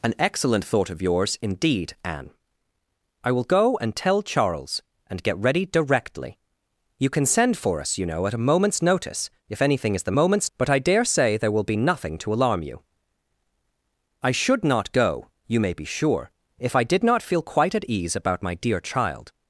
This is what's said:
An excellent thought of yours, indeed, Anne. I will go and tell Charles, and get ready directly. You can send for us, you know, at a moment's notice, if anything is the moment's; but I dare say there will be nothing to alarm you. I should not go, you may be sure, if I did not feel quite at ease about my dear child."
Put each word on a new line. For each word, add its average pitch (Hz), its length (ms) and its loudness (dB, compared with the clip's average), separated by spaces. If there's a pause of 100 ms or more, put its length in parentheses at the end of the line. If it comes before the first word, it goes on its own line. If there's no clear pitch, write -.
An 117 140 0
excellent 123 480 0
thought 101 240 0
of 82 120 -10
yours, 90 420 0
indeed, 101 500 -2 (100)
Anne. 73 280 -8 (920)
I 123 80 0
will 123 120 0
go 220 360 2
and 113 160 -4
tell 202 280 0
Charles, 87 580 -2 (260)
and 90 140 -8
get 90 160 -2
ready 135 280 0
directly. 135 720 -2 (580)
You 135 140 0
can 143 160 0
send 233 280 2
for 87 240 -2
us, - 200 -6
you 92 80 0
know, 82 180 -2
at 101 80 -2
a 117 140 -2
moment's 185 340 2
notice, - 480 0 (180)
if - 140 -6
anything 135 320 2
is 92 100 -2
the 101 140 0
moment's; 180 400 2
but 131 140 0
I 139 80 4
dare 196 260 2
say 117 320 2
there 107 140 0
will 107 180 0
be 107 80 0
nothing 110 400 -2
to 104 160 -4
alarm 110 300 0
you. 67 180 -10 (1400)
I 131 80 2
should 220 340 2
not 123 260 2
go, 95 380 2 (180)
you 113 140 2
may 90 140 0
be 76 100 -10
sure, 104 460 -2 (280)
if 123 160 -4
I 127 80 4
did 175 200 0
not 233 180 2
feel 170 220 -2
quite 165 320 0
at 214 100 -2
ease 90 320 -2
about 90 260 -2
my 87 120 -4
dear 98 260 -2
child." 85 520 -6 (160)